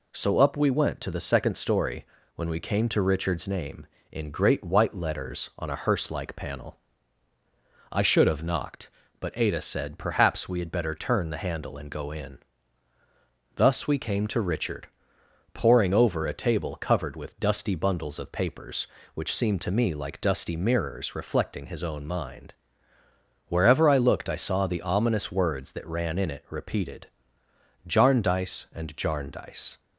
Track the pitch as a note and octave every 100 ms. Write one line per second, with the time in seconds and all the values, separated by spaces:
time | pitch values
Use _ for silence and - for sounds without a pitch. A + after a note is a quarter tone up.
0 | _ - - F#2 C#3+ C#3+ D3 C3 B2+ -
1 | - E2+ - A2+ - - - G2+ C#2 B1
2 | - _ _ - E2 E2 - G#2 A2+ G#2+
3 | F#2+ F#2+ - E2+ G2 F#2+ C#2+ C#2 - _
4 | _ - D2+ D#2+ G2+ C3+ F2 F#2+ A2+ F#2+
5 | E2 D2+ C2+ D2+ - - D#2 C#2 - G2
6 | - D2 C#2 - D2 C2+ A1+ - _ _
7 | _ _ _ _ _ _ _ _ - G2
8 | G#2 F3 A2+ D2+ E2 E2 - - - _
9 | _ _ E2+ - A2+ E2 - D2+ D2+ D#2
10 | F2 F2 A2 - - F2+ E2+ F2+ D#2+ D#2
11 | - A#2 E2 D#2 F#2 E2 C#2 C#2+ D2 D2+
12 | D2 D2+ C#2 C2+ _ _ _ _ _ _
13 | _ _ _ _ _ - A#2 C3 - C#3+
14 | - G2+ G#2+ A#2+ F#2 D#2+ - - - _
15 | _ _ _ _ _ - A#2 A#2+ F#2+ G2
16 | A#2+ E2 D#2 - B2 A2 D2+ - - A2
17 | D#2 D2 C#2+ - G2+ G#2 - F2 G2 F#2
18 | D#2 D2 C#2+ - F2+ - A1 - - -
19 | - - D#2+ - A2 F#2+ - G#2 A2 D2+
20 | C#2+ - G2 F#2 - E2 G2+ B2 C#2+ B1+
21 | - D#2+ - C3 - - C#2+ E2 E2 D2+
22 | D2 F2 C#2 - - _ _ _ _ _
23 | _ _ _ _ _ F2 G2 C3+ D#3 C#3
24 | B2 G2+ - E2 - F#2+ F#2+ F2 F2+ G2
25 | A#2 A2 - F#2 F2 C#2 C2+ - - E2
26 | E2+ E2+ F2+ C#2+ _ D2+ - G#2+ D#2 C2+
27 | - _ _ _ _ _ _ _ F2 G#2+
28 | B2+ C3 G2 F#2 F#2 - - E2 D#2+ -
29 | F2 D2+ C#2 - - - - - _